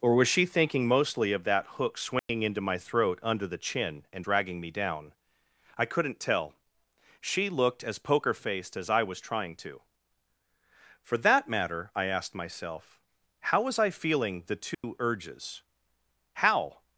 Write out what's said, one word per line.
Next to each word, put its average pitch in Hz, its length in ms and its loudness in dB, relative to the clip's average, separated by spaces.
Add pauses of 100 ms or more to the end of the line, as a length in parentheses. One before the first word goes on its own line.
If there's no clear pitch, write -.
Or 120 140 4
was 123 120 6
she 180 200 4
thinking 151 400 2
mostly 123 440 2
of 98 120 0
that 98 240 2 (100)
hook 127 200 -2
swinging 120 440 -4
into 104 180 0
my 95 200 -2
throat 104 420 0
under 110 240 -2
the 90 140 -6
chin 82 520 -4
and 92 140 -10
dragging 92 380 0
me 85 100 -10
down? 80 420 -6 (640)
I 120 80 0
couldn't 143 360 -4
tell. 87 320 0 (680)
She 196 280 -2
looked 127 340 2
as 113 160 -6
poker 143 340 2
faced 95 440 -6
as 92 120 -8
I 113 140 4
was 92 160 -6
trying 95 380 -6
to. 71 240 -14 (1200)
For - 140 -2
that 226 320 4
matter, 87 460 -2
I 95 100 0
asked 95 280 -2
myself, 85 680 -10 (400)
how 202 220 2
was 254 140 -4
I 208 140 2
feeling 110 560 -2
the 107 80 -2
two - 440 -8
urges? 87 640 -6 (720)
how - 440 2 (200)